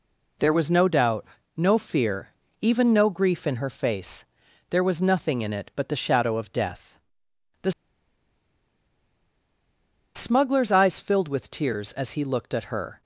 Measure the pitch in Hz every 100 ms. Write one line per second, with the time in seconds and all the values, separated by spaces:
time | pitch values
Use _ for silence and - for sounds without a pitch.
0 | _ _ _ _ 151 160 151 175 185 156
1 | 120 107 - - _ - 175 214 - 156
2 | 113 95 - _ _ _ 220 233 247 214
3 | 214 175 190 175 156 120 135 - 127 101
4 | - - _ _ _ _ _ 180 185 165
5 | 185 185 - 127 107 104 95 - 135 147
6 | - 127 117 113 110 - 98 - - _
7 | _ _ _ _ _ _ 190 - _ _
8 | _ _ _ _ _ _ _ _ _ _
9 | _ _ _ _ _ _ _ _ _ _
10 | _ - - 240 277 269 220 190 190 -
11 | - 202 160 135 - - 143 110 101 -
12 | 131 - 139 127 - 123 - 110 87 -